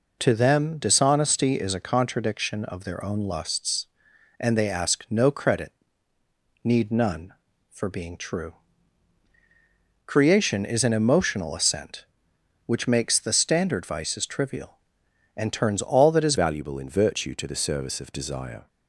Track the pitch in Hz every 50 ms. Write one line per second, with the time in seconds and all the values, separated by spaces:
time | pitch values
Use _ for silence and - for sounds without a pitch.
0 | _ _ _ _ - 135 113 107 123 127 147 147 151 156 165 147 - - - -
1 | 139 135 147 147 151 143 - - 143 131 135 - - 95 95 92 - - - 123
2 | 127 117 - 123 110 110 101 - - - - 107 110 - - 92 95 98 87 -
3 | - 98 104 104 104 98 87 78 80 - - - - - - - - _ _ _
4 | _ _ _ _ _ _ _ _ - 120 117 110 107 101 92 87 87 - - _
5 | - _ 107 110 123 143 143 - - 135 101 80 78 - _ _ _ _ _ _
6 | _ _ _ _ _ _ _ _ _ _ _ _ _ 117 120 117 110 104 113 113
7 | 120 104 85 80 78 95 - _ _ _ _ _ _ _ _ - - 95 87 98
8 | 85 85 90 - - - - 90 80 82 - _ _ _ _ _ _ _ _ _
9 | _ _ _ _ _ _ _ _ _ _ _ _ _ _ _ _ _ _ _ _
10 | _ - - 147 139 151 185 214 202 - - 101 98 - 117 110 110 120 113 107
11 | 110 117 139 180 185 - - 104 85 78 78 - - - - 73 71 - - -
12 | _ _ _ _ _ _ _ _ _ _ _ _ _ - 117 113 - 127 120 117
13 | 113 - - - - 117 107 - - - 160 165 190 185 143 90 87 - 80 78
14 | 80 - - 107 - - - - 139 131 - - - - _ _ _ _ _ _
15 | _ _ _ _ _ _ _ - 107 107 - - 123 110 101 95 - - 143 127
16 | 139 160 160 160 151 151 135 92 87 80 76 76 67 71 69 69 67 67 69 95
17 | 107 104 - - - 67 67 - - 67 - - - - 76 69 65 65 - -
18 | 69 - - - 65 67 69 65 65 62 58 53 - _ _ _ _